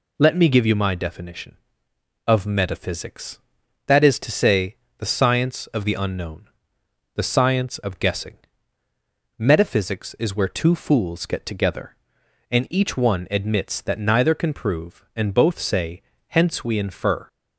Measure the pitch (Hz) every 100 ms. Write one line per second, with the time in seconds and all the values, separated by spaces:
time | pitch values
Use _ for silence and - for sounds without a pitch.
0 | _ - 151 180 165 127 110 104 101 90
1 | 87 - 87 87 - _ _ _ _ _
2 | _ _ - 110 98 101 92 - - 85
3 | - - - - _ _ _ _ - 139
4 | 143 131 - - 117 98 95 _ _ _
5 | 110 - 127 123 127 - - 110 104 98
6 | 98 92 85 78 - _ _ _ _ _
7 | _ - - - 127 131 127 - 101 -
8 | 95 - - - _ _ _ _ _ _
9 | _ _ _ _ 113 160 202 113 92 98
10 | - - 113 95 95 - 165 175 - 139
11 | 87 85 - - - 98 95 - - _
12 | _ _ _ _ _ 123 131 185 202 -
13 | 120 90 90 101 104 107 - - - 98
14 | 107 117 135 160 160 147 107 82 85 _
15 | _ - 104 98 160 - - 95 85 87
16 | _ _ _ 160 175 - 120 107 98 -
17 | 104 90 - _ _